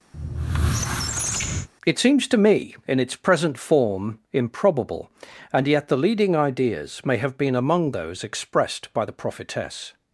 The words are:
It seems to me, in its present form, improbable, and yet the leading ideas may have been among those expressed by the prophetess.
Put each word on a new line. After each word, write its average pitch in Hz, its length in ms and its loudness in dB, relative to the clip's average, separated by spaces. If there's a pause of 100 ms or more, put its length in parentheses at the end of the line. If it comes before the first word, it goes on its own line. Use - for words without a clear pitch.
(1900)
It 160 120 2
seems 262 300 4
to 247 80 2
me, 202 380 4 (140)
in 131 100 0
its 127 160 -2
present 160 420 2
form, 110 600 0 (140)
improbable, 127 760 0 (420)
and 139 120 2
yet 147 220 2
the 147 100 2
leading 196 380 2
ideas 127 720 0
may 127 140 2
have 131 180 -4
been 135 180 0
among 147 380 0
those 92 320 -8
expressed - 720 -4
by 110 120 0
the 101 100 -6
prophetess. - 840 -10 (180)